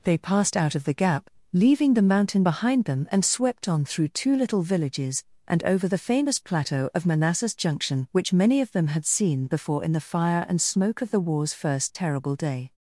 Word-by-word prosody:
They 175 -3 +2
passed 195 +5 +1
out 155 -3 +1
of 150 -3 -4
the 150 - -1
gap, 175 -4 0 0.2
leaving 270 +9 +5
the 225 - +3
mountain 195 0 +3
behind 225 +8 +2
them, 140 +1 -3
and 195 -2 +2
swept 245 0 +1
on 160 -5 0
through 155 +2 -2
two 270 - 0
little 220 -7 0
villages, 140 -7 -3 0.2
and 175 -1 0
over 190 0 +1
the 195 - 0
famous 260 - 0
plateau 140 -6 -3
of 175 - -2
Manassas 170 +6 +1
Junction 145 -5 -2
which 185 +1 0
many 225 +10 +4
of 250 -4 -3
them 170 -5 0
had 155 0 -3
seen 150 -9 +1
before 150 0 -3
in 160 - -2
the 160 -1 0
fire 170 +2 -1
and 175 -3 -1
smoke 200 - +1
of 245 -4 -5
the 215 - +2
war's 155 -4 -2
first 140 -4 -3
terrible 140 -5 -3
day. 130 -4 -6
170 Hz, 205 wpm, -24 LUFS, 150-200 Hz, 0.2 s, leaving